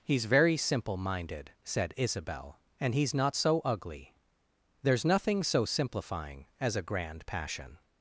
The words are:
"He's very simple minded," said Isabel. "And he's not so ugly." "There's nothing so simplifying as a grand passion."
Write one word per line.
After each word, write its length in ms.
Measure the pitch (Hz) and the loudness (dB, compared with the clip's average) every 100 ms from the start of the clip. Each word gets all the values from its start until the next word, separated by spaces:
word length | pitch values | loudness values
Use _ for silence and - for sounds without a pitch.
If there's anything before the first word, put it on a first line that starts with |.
"He's 220 | - 135 | 2 0
very 320 | 107 135 165 160 | 6 6 6 4
simple 400 | - 131 113 92 | 0 0 0 -2
minded," 540 | 95 92 87 78 71 _ | -2 -2 -4 -8 -12 _
said 300 | - 120 90 - | -6 -2 -2 0
Isabel. 640 | 123 98 80 71 69 - _ _ | -2 -2 -6 -8 -10 -18 _ _
"And 140 | 131 | 0
he's 180 | 127 139 | 2 2
not 240 | 139 135 | 2 0
so 260 | - 160 160 | 2 2 2
ugly." 500 | 139 110 87 73 65 _ _ _ _ _ _ _ | 0 -2 -4 -12 -14 _ _ _ _ _ _ _
"There's 220 | 135 123 | 2 4
nothing 380 | 156 196 - 202 | 4 2 2 0
so 220 | 165 139 | 2 0
simplifying 840 | 107 - 135 104 - 90 76 69 - _ | 0 -2 -2 -4 -4 -6 -6 -12 -18 _
as 140 | 127 | -2
a 60 | 107 | -2
grand 440 | 82 101 82 80 | -2 -4 -4 -8
passion." 540 | - 92 76 - 65 - _ _ | -8 -6 -6 -8 -12 -18 _ _